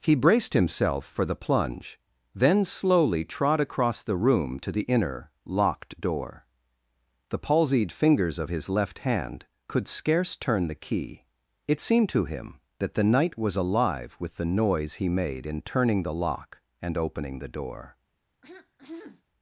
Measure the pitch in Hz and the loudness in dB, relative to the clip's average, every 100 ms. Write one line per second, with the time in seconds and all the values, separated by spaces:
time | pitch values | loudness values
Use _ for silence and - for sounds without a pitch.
0 | - 147 143 233 - 123 85 - 90 69 | 4 4 6 4 2 2 2 2 0 0
1 | - - 82 87 - 131 73 - - - | -6 -4 -2 -2 0 0 0 -6 -14 -20
2 | _ _ _ 98 131 202 196 - 190 180 | _ _ _ 0 4 4 0 0 2 4
3 | 143 82 82 - 143 151 143 - 120 113 | 4 0 -2 -2 0 0 -2 0 -2 -2
4 | - 92 117 113 69 65 - 92 110 123 | -4 2 4 4 0 -4 -4 -4 2 2
5 | 82 64 76 _ - 95 98 78 - - | 2 -4 -12 _ -6 0 0 -2 -12 -6
6 | 92 78 64 - _ _ _ _ _ _ | -2 -2 -6 -12 _ _ _ _ _ _
7 | _ _ _ - - 156 151 131 95 - | _ _ _ -8 2 2 4 2 0 2
8 | 156 135 87 76 78 82 76 98 98 - | 4 4 2 -2 -4 -4 -2 -2 -2 -4
9 | 131 110 62 64 - _ - 127 104 - | -2 -2 -4 -12 -18 _ -4 -4 -2 -4
10 | - 165 180 - - 107 85 76 - 101 | 0 0 -2 -6 -2 0 0 -6 -4 -4
11 | 62 - _ _ _ _ - 147 - 233 | -4 -12 _ _ _ _ -4 -2 2 2
12 | 220 110 76 71 55 - _ _ 95 - | 4 0 -2 -6 -10 -16 _ _ -4 2
13 | 104 123 170 - 110 92 90 107 117 69 | 4 4 2 -2 -2 0 0 0 0 -2
14 | 60 - 85 - 85 95 110 85 76 - | -10 -10 -10 -4 -2 2 2 0 -2 -2
15 | 92 92 82 65 73 78 - 131 123 101 | -2 0 -2 -4 -6 -8 -4 0 2 2
16 | 82 80 85 67 - - _ _ 87 82 | 0 -2 -2 -4 -10 -20 _ _ -4 -2
17 | 80 78 71 67 69 78 65 55 - _ | -2 -4 -8 -8 -8 -8 -8 -10 -16 _
18 | _ _ _ _ - 370 _ _ 269 330 | _ _ _ _ -20 -20 _ _ -18 -16
19 | 320 185 _ _ | -16 -20 _ _